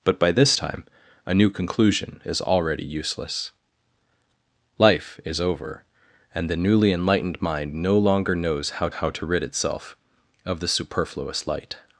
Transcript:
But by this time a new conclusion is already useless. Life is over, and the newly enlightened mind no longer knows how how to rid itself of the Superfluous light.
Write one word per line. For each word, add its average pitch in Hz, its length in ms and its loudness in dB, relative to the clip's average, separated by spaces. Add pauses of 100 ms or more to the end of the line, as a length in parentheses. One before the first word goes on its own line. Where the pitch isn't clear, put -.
But - 160 2
by 87 120 4
this 127 260 4
time - 280 -8 (420)
a 90 80 -2
new 101 160 6
conclusion - 760 0
is - 160 -4
already 80 440 0
useless. - 680 -8 (1300)
Life 104 480 4
is 82 140 -4
over, 87 440 -4 (500)
and 85 160 -2
the 85 80 0
newly 104 340 4
enlightened 87 480 0
mind 73 340 -4
no 92 260 2
longer 98 360 2
knows 80 360 -2
how 82 200 -4
how 78 200 -4
to - 160 -8
rid 85 160 0
itself - 540 -6 (500)
of 87 140 -4
the 85 80 -4
Superfluous - 800 -4
light. - 340 -8 (180)